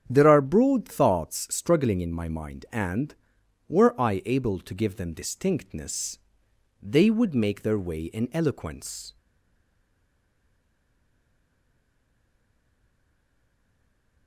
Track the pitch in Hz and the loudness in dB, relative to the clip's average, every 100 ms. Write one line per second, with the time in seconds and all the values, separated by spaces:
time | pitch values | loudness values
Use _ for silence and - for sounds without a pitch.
0 | - 123 151 147 135 185 269 262 - - | 2 6 8 6 6 2 4 0 -4 0
1 | 131 90 78 - - - - 170 123 92 | 2 2 -2 -10 -8 -6 0 2 2 0
2 | 85 85 82 80 73 69 - 117 92 95 | -2 -4 -6 -6 -8 -14 -10 -4 -2 -2
3 | 143 - _ _ _ _ _ 156 240 240 | -4 -10 _ _ _ _ _ 4 4 4
4 | 120 98 110 131 123 92 - 98 110 95 | 0 0 -2 -2 -2 -4 -8 -4 -4 -2
5 | 87 76 - - 185 165 - 76 71 - | -8 -8 -10 -4 -4 -4 -6 -12 -10 -8
6 | - - _ _ _ _ _ _ 101 135 | -8 -12 _ _ _ _ _ _ 0 4
7 | 214 220 240 131 104 101 107 107 87 80 | 4 2 0 0 -2 -2 -2 -2 -2 -6
8 | 82 110 120 165 160 - - - - - | -6 -6 -4 -2 -2 -2 -10 -12 -14 -14
9 | - _ _ _ _ _ _ _ _ _ | -16 _ _ _ _ _ _ _ _ _
10 | _ _ _ _ _ _ _ _ _ _ | _ _ _ _ _ _ _ _ _ _
11 | _ _ _ _ _ _ _ _ _ _ | _ _ _ _ _ _ _ _ _ _
12 | _ _ _ _ _ _ _ _ _ _ | _ _ _ _ _ _ _ _ _ _
13 | _ _ _ _ _ _ _ _ _ _ | _ _ _ _ _ _ _ _ _ _
14 | _ _ | _ _